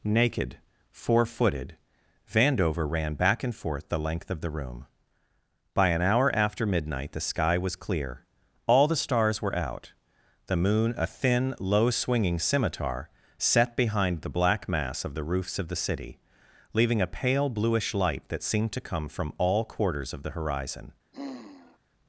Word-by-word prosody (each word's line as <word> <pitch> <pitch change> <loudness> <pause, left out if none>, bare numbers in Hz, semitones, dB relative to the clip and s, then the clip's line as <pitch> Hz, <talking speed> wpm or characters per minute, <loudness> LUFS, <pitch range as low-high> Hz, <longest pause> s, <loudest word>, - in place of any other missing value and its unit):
Naked, 115 +3 +1 0.3
four 115 0 +2
footed, 100 - -1 0.5
Vandover 95 - +3
ran 80 -1 -1
back 90 +8 +2
and 120 -3 -2
forth 75 -8 -6
the - - -1
length 80 +5 -4
of 85 -5 -4
the 85 - -3
room. 65 -4 -8 0.9
By 95 -2 +5
an 85 0 +1
hour 120 +9 +4
after 105 +2 +1
midnight 75 -8 -2
the - - -6
sky 85 +3 +1
was 90 -1 -2
clear, 70 - -5 0.4
all 130 +5 +7
the 165 - +1
stars 110 -7 +1
were 100 - -1
out, 70 -9 -5 0.6
the 95 - 0
moon 110 +6 +2
a - - +1
thin, 130 0 +1
low 105 +5 +3
swinging 110 -8 +1
scimitar, 85 - 0 0.3
set 120 0 +4
behind 100 -9 +1
the - - -7
black 90 +4 +2
mass 75 -8 -2
of - - -6
the 75 +1 -5
roofs 90 +5 -2
of 95 - -3
the - - -5
city, - - -4 0.5
leaving 115 0 +3
a 90 -2 -1
pale 135 +2 +2
bluish 115 -2 0
light 90 -8 -1
that - - -5
seemed 110 +1 0
to 130 - -5
come 80 -9 -5
from 75 0 -6
all 95 +5 +2
quarters 85 - -3
of 70 - -13
the 75 - -5
horizon. 75 -4 -5
95 Hz, 165 wpm, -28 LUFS, 80-115 Hz, 0.9 s, all